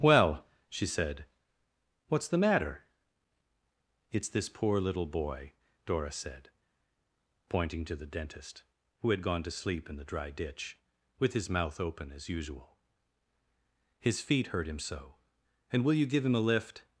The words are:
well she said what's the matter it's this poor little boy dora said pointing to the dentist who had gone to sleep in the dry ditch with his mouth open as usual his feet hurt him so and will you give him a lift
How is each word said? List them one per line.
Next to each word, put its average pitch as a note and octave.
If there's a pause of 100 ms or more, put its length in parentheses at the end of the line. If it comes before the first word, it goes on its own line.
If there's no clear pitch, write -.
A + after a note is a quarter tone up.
well A#2+ (200)
she -
said D2+ (800)
what's D3+
the E3+
matter E3 (1300)
it's G#2
this G#2
poor G2+
little F2+
boy D2 (320)
dora D2+
said C2+ (1000)
pointing E2
to D#2+
the D2
dentist - (380)
who A#2
had F#2+
gone F2
to E2
sleep E2+
in D2
the C#2+
dry D2
ditch - (400)
with C3
his F#2+
mouth E2+
open D#2+
as -
usual D2+ (1200)
his -
feet C#3
hurt E2+
him D#2
so C#2 (540)
and B2
will D3+
you D3+
give C3
him B2+
a A2+
lift A2 (180)